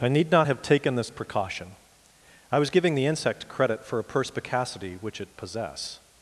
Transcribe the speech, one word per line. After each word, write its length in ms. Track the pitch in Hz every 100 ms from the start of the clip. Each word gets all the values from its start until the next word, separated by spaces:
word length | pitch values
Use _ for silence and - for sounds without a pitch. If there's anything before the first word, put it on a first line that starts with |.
I 60 | 123
need 220 | 143 165
not 160 | 175
have 180 | 147 123
taken 320 | - 143 143
this 160 | 123 113
precaution: 640 | - 110 107 95 - 90 98 _ _ _ _ - - -
I 80 | 131
was 120 | 147
giving 240 | 175 170
the 100 | 143
insect 440 | 135 156 120 - -
credit 360 | - 131 110
for 140 | - 120
a 60 |
perspicacity 920 | - 135 131 - - 123 123 95 95
which 260 | 90 107 -
it 140 | 101 -
possess. 640 | 98 113 92 69 - - - _